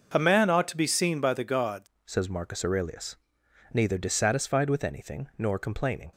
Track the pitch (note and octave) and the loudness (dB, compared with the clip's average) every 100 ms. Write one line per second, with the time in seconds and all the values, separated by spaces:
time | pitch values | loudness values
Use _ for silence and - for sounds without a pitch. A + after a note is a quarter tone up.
0 | _ D#3 D#3+ G3+ G#3 E3+ F3 D#3+ D#3 - | _ 2 4 4 6 4 2 -2 0 2
1 | F3 D#3 C3+ B2+ A#2+ C3 A#2 G2+ _ _ | 0 2 0 0 -2 0 0 -4 _ _
2 | - G#2+ F#2+ F2+ E2+ - F2 F#2+ E2+ - | -4 -2 -2 -6 -6 -4 0 0 -2 -8
3 | - - _ _ _ _ - B2 G#2+ F#2 | -14 -16 _ _ _ _ -4 0 2 0
4 | F#2 - A2 C3+ - C3+ C#3+ C#3+ F2 C3 | -2 2 2 2 0 0 2 0 -2 -6
5 | - D3 C#3 - A2 G2 - G#2 C3+ A2 | -10 -10 -10 -4 -2 -2 -4 -4 -4 -4
6 | - | -10